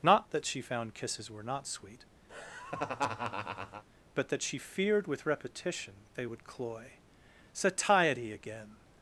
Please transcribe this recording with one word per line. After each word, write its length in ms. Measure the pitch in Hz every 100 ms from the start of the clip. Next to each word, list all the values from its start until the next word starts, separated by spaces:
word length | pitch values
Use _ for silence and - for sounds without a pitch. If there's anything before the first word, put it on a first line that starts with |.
Not 280 | 156 214 -
that 140 | 151
she 160 | - 135
found 320 | - 120 113
kisses 360 | - 127 - 107
were 140 | 107
not 240 | 110 139 135
sweet, 380 | - 98 117 - - - - - - - - 139 123 135 113 117 98 98 95 98 104 - - -
but 140 | - 131
that 140 | 143
she 160 | - 143
feared 500 | - - 202 208 180
with 180 | 139 151
repetition 800 | 147 - - 180 165 - 101 -
they 120 | -
would 200 | 120 117
cloy. 540 | - - 117 113 123 - - - - - -
Satiety 800 | - 196 - - 196 165 123 113
again! 460 | 104 110 110 107 107 - -